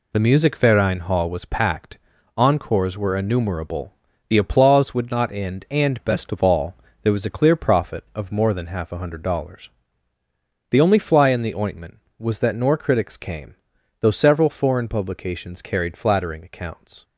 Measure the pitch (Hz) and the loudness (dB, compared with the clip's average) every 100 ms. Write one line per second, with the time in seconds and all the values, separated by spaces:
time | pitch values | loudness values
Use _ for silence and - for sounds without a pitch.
0 | _ 107 110 143 156 - 120 104 98 92 | _ 0 4 4 2 2 4 4 2 -2
1 | 85 92 85 87 - - 107 82 _ - | -2 -2 -2 -6 -6 -2 -2 -2 _ -20
2 | _ _ _ - 127 147 - 104 92 95 | _ _ _ 0 2 2 0 0 0 -2
3 | 101 95 98 123 107 82 78 80 64 _ | -4 -2 -2 -2 -2 -4 -6 -8 -8 _
4 | _ _ _ 107 98 - 135 139 139 123 | _ _ _ 2 4 4 6 6 2 -4
5 | 120 120 120 104 95 92 - 147 143 123 | -4 -4 -4 -4 -6 -8 -6 -2 -2 -2
6 | - - - 101 92 82 73 - _ _ | -2 -4 -4 0 2 2 -2 -10 _ _
7 | 107 101 98 - 151 165 - 92 87 87 | -2 0 -4 2 2 2 2 0 0 -12
8 | _ - 95 104 110 92 85 92 87 87 | _ -10 -6 -2 0 -2 -6 -8 -8 -8
9 | 87 82 87 85 78 85 - _ _ _ | -8 -6 -4 -4 -6 -18 -20 _ _ _
10 | _ _ _ _ _ _ _ 123 165 208 | _ _ _ _ _ _ _ 2 4 4
11 | - 156 139 123 113 95 104 85 85 _ | 4 4 4 0 -4 -4 -6 -6 -16 _
12 | _ _ 113 110 120 104 127 151 - 123 | _ _ -6 0 -2 0 -2 0 0 0
13 | 104 - - 80 67 - _ _ _ _ | -2 -10 -10 -10 -12 -20 _ _ _ _
14 | 110 - 147 147 156 - 135 127 113 113 | 0 4 2 4 0 0 -2 -2 -2 -4
15 | 95 92 92 87 87 87 - 95 85 - | -4 -6 -8 -8 -10 -14 -6 -4 -4 -2
16 | 110 98 87 80 87 - 85 - - - | 0 0 -2 -10 -14 -12 -12 -12 -20 -20
17 | _ | _